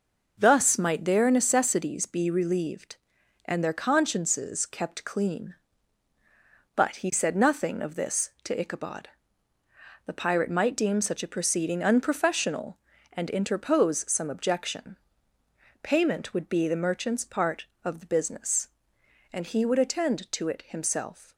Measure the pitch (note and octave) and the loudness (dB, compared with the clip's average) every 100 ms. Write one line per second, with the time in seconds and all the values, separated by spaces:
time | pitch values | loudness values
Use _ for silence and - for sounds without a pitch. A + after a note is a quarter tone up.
0 | _ _ _ _ G#3+ C4+ - - F3 D#3+ | _ _ _ _ 6 8 4 2 0 0
1 | E3 G3 A#3+ B3+ - B3+ B3+ F3+ D#3 D3+ | 2 4 4 4 4 2 2 0 -2 -6
2 | - F3 E3+ F3 E3+ F3+ D#3+ - - - | -4 -2 0 0 0 0 -2 -8 -16 -20
3 | _ _ _ _ - F3 E3 D#3+ - D4+ | _ _ _ _ -4 -2 0 -2 2 4
4 | D4+ G3 E3 - - - - - E3+ - | 4 0 -2 -4 -4 -6 -6 -4 -6 -6
5 | - - G3+ D#3 - - _ _ _ _ | -6 -2 -2 -2 -10 -16 _ _ _ _
6 | _ _ _ _ _ _ _ - - - | _ _ _ _ _ _ _ 0 0 0
7 | F#3+ - E3 F3 C4 D4 D#3+ - D#3 D#3+ | -4 0 0 4 2 2 -4 -4 -8 -6
8 | - - - _ - - F3+ E3+ D#3+ - | -4 -4 -4 _ -8 -6 -4 -6 -8 -10
9 | - _ _ _ _ _ _ - - - | -16 _ _ _ _ _ _ -20 -20 -16
10 | - - F3 F3 - F3 A3+ B3+ G#3 G#3 | -14 -6 0 0 0 2 0 0 0 0
11 | G#3 - - - - F3+ D#3+ F3 F3 A#3+ | 0 -4 -6 -4 -2 0 0 0 4 4
12 | C#4 C#4+ E4+ - - D3 - - _ _ | 2 0 0 0 -2 -4 -8 -16 _ _
13 | _ - F3 F#3+ G3 F#3+ - D#4 F3 D3 | _ -6 -4 -2 -2 -2 2 4 4 2
14 | - - D#3 C3 - F3+ - - - F#3+ | -2 -4 -4 -4 -2 -2 -4 -10 -12 -20
15 | _ _ _ _ _ _ _ _ - D4+ | _ _ _ _ _ _ _ _ 0 2
16 | E4+ F#3 - F3+ D#3+ F3 D#3+ E3 F3+ F#3 | 2 0 -4 -6 0 0 0 0 0 -2
17 | A#3+ A#3+ - - E3+ D#3 - _ F#3 E3+ | -4 -4 -4 -2 -2 -2 -14 _ -8 -8
18 | - E3 D3 - - - - _ _ _ | 0 0 0 -8 -4 -4 -4 _ _ _
19 | _ _ _ F#3 F3 A3+ A#3 B3+ C4 E4+ | _ _ _ -10 -2 0 2 2 2 0
20 | E4 G3+ - - D#3+ - - E3+ D#3 D#3 | 0 -2 -4 -4 -4 -4 -8 -2 0 0
21 | A#2+ - - | -6 -14 -20